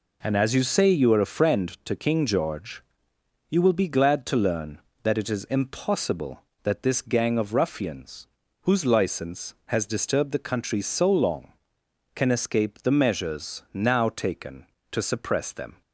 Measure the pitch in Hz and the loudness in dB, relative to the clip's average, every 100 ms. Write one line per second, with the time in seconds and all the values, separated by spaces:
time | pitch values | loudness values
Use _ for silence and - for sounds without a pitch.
0 | _ _ 110 101 110 131 127 - 196 175 | _ _ -2 2 4 2 2 4 4 6
1 | 123 110 101 - 160 120 87 - - 104 | 6 4 2 2 2 2 -2 -8 -8 -2
2 | 147 160 131 98 78 76 85 - _ _ | 0 0 2 0 0 -4 -10 -18 _ _
3 | _ _ _ _ _ 165 185 170 185 131 | _ _ _ _ _ 2 4 2 0 4
4 | 139 147 - 131 98 85 76 76 _ _ | 4 2 0 0 2 0 -6 -12 _ _
5 | 110 110 104 104 101 131 135 - - 202 | -2 0 -2 -6 -2 -2 -2 -6 -4 -4
6 | - 87 71 - _ _ - 101 131 131 | -2 -4 -6 -10 _ _ -4 -2 -2 -2
7 | - 117 117 117 104 117 165 - 90 69 | 0 0 2 0 0 0 -2 -4 -8 -8
8 | 64 - - _ _ _ - 190 143 113 | -14 -20 -20 _ _ _ 0 0 4 2
9 | 95 - 85 90 - _ - 117 - 107 | 2 -2 -8 -10 -16 _ -4 -4 -2 -6
10 | - 135 143 139 - 123 - 104 - - | -2 -2 0 -4 -4 -6 -2 -4 -4 -2
11 | 180 190 98 73 - _ _ _ _ _ | 0 2 0 -2 -12 _ _ _ _ _
12 | _ - 127 123 - 110 104 - 127 143 | _ -2 0 0 0 0 0 -2 0 4
13 | 131 98 85 76 - - _ 95 113 127 | 2 2 -4 -6 -10 -14 _ -2 0 2
14 | 113 - 101 82 76 67 - _ _ - | 0 -2 -4 -4 -10 -14 -20 _ _ -6
15 | - 117 - 92 - - 60 - _ | -4 -6 -2 -4 -4 -12 -14 -14 _